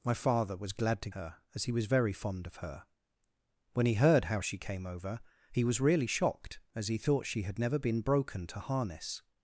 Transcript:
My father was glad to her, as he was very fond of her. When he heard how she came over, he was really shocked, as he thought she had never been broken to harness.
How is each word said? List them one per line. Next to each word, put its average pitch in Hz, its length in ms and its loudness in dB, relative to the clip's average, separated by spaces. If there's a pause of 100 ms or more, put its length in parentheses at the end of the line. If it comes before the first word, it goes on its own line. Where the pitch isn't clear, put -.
My 123 100 0
father 113 440 0
was 98 160 -8
glad 113 300 0
to 107 80 -6
her, 87 260 -10 (180)
as 110 100 -6
he 120 80 -2
was 117 140 0
very 117 260 2
fond 92 340 -6
of - 100 -12
her. 76 300 -10 (880)
When 120 120 4
he 117 80 4
heard 139 300 8
how 104 160 0
she - 160 -6
came 92 300 -6
over, 92 340 -6 (320)
he 123 120 2
was 120 160 2
really 143 260 4
shocked, - 540 -2 (140)
as 107 140 -4
he 113 80 0
thought 139 300 0
she 107 160 -4
had 92 160 -4
never 120 200 0
been 113 220 0
broken 135 480 0
to - 100 -10
harness. 104 640 -4 (240)